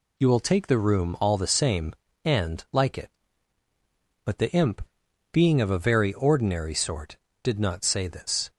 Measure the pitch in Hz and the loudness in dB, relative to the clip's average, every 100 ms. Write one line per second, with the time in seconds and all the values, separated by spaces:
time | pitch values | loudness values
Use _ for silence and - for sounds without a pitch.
0 | _ _ 127 123 - 196 - 123 104 101 | _ _ 2 2 2 0 2 0 2 2
1 | 87 - 104 104 90 - 143 92 80 - | 0 -2 0 0 0 0 0 -2 -4 -10
2 | _ _ 160 131 85 82 - 135 135 - | _ _ -2 0 -2 -6 -4 0 0 -4
3 | - _ _ _ _ _ _ _ _ _ | -14 _ _ _ _ _ _ _ _ _
4 | _ _ - - 113 175 143 - - _ | _ _ -8 -4 -2 0 0 -2 -12 _
5 | _ _ _ 156 170 147 101 95 120 113 | _ _ _ 2 4 4 2 0 2 2
6 | 101 98 135 151 107 87 80 78 - 78 | 2 0 2 2 2 -2 -4 -4 -6 -8
7 | 76 - _ _ 123 104 101 90 - 101 | -12 -20 _ _ -4 -2 -2 -2 -4 -4
8 | 90 - - - - | -6 -8 -6 -6 -6